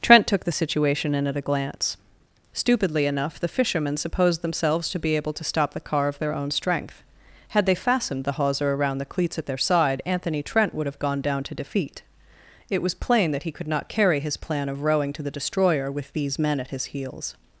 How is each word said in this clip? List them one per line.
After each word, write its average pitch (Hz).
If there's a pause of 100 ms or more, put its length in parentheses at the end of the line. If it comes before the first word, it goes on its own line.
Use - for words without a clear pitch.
Trent 233
took -
the 175
situation 147
in 143
at 139
a 143
glance. 139 (580)
Stupidly 160
enough 143
the 170
fishermen 151
supposed 170
themselves 165
to 175
be 156
able 151
to -
stop 151
the 165
car 143
of 143
their 151
own 143
strength. - (460)
Had 202
they 185
fastened 233
the 139
hawser 139
around 139
the 139
cleats -
at 156
their 131
side 147
Anthony 170
Trent 208
would 151
have 139
gone 139
down 139
to 143
defeat. - (680)
It 185
was 180
plain 220
that 139
he 170
could 151
not 151
carry 185
his 143
plan 143
of 139
rowing 147
to 143
the 139
destroyer 143
with 139
these 143
men 151
at 127
his 131
heels. 135 (240)